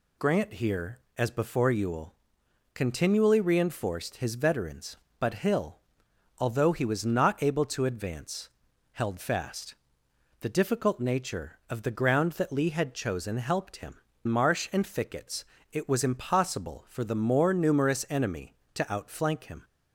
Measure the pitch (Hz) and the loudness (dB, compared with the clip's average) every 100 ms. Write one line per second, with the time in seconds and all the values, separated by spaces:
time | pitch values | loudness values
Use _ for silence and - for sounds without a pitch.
0 | _ _ 143 175 214 90 113 95 87 123 | _ _ 2 2 0 -2 -2 0 -4 -10
1 | _ - 113 - 110 123 127 113 95 82 | _ -4 -2 -2 -2 2 2 2 0 -4
2 | 80 _ _ _ _ _ _ - 127 - | -10 _ _ _ _ _ _ -2 -2 2
3 | 175 214 214 220 175 175 175 - 101 85 | 4 6 6 6 4 2 2 -2 -4 -4
4 | - - 123 120 147 151 82 69 - - | -8 -6 -4 0 0 0 -4 -8 -14 -18
5 | _ _ 120 - 196 185 76 - _ _ | _ _ -4 0 0 0 -2 -14 _ _
6 | _ _ _ - 127 123 156 175 120 104 | _ _ _ -2 0 4 2 2 -2 0
7 | 113 117 147 - 143 143 143 - 131 117 | 2 4 4 4 0 2 -2 0 -2 -2
8 | 98 78 - - - _ _ _ _ - | -6 -8 -10 -12 -14 _ _ _ _ -4
9 | 107 90 - 104 69 - - - _ _ | -4 -4 -4 -4 -4 -12 -14 -20 _ _
10 | _ _ _ _ 117 180 196 233 214 - | _ _ _ _ -2 0 0 2 0 0
11 | 123 131 127 95 76 - _ 117 120 107 | -2 -2 -4 -8 -8 -16 _ -6 -6 0
12 | 131 135 170 - 180 139 165 156 147 - | 2 4 2 -2 -4 0 0 0 -4 -4
13 | 120 92 104 113 123 185 185 - - - | -4 -4 -4 -4 -2 -2 -4 -14 -14 -16
14 | _ _ 117 117 135 170 - 190 196 - | _ _ 0 4 4 2 0 -2 -2 -4
15 | 110 78 - - - _ _ - - 131 | -6 -8 -10 -12 -12 _ _ -8 0 2
16 | 131 127 - 185 180 - 82 71 _ - | 2 -2 2 2 2 -4 -8 -12 _ -8
17 | 110 110 113 131 170 185 156 147 135 131 | -2 0 2 4 4 4 4 4 4 0
18 | - 143 117 80 65 _ _ - - 101 | -2 -2 0 -2 -10 _ _ -6 -4 -4
19 | - - 156 156 - 78 - _ _ | -6 -4 -2 -2 -8 -16 -16 _ _